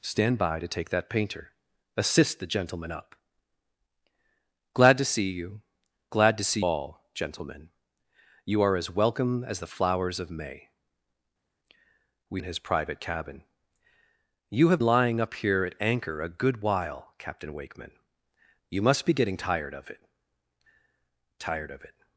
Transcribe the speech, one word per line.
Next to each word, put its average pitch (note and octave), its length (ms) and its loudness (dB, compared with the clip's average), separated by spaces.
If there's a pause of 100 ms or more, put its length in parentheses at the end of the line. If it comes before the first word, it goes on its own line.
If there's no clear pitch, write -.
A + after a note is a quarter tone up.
Stand A2 380 0
by D#2+ 200 0
to E2 80 -6
take E2+ 220 -6
that F2+ 200 -2
painter! - 420 -4 (440)
Assist - 440 2
the F#2 80 -8
gentleman E2+ 440 -6
up! D#2 240 -12 (1600)
Glad B2+ 240 10
to C#3 80 -2
see G2+ 240 0
you, F#2 320 -8 (480)
glad G#2+ 300 6
to G#2 40 -2
see - 180 -2
all, D#2 540 -2
gentlemen! D2+ 540 -10 (760)
You G#2 160 0
are G2 160 4
as F2 140 -6
welcome A#2+ 520 0
as G#2+ 160 -8
the - 140 -12
flowers F#2 460 0
of F2 100 -8
May!" D2 400 -12 (1600)
We F#2+ 100 -4
in E2+ 60 -4
his F2 160 -8
private D#2 400 -4
cabin. D#2+ 440 -8 (1040)
"You C#3+ 200 4
have F3+ 120 4
lying A#2 400 4
up A2+ 140 -2
here G2 320 0
at F2+ 120 -8
anchor G#2+ 440 -2
a E2+ 80 -6
good A#2 320 -2
while, F2+ 560 -4
Captain D2+ 340 -12
Wakeman. C#2+ 400 -14 (800)
You F#2+ 120 -2
must C3 220 4
be E3+ 80 2
getting A2+ 240 0
tired D#2 380 -4
of C#2 160 -14
it." - 100 -16 (1400)
"Tired D#2 320 -6
of C#2 120 -14
it! - 180 -20 (160)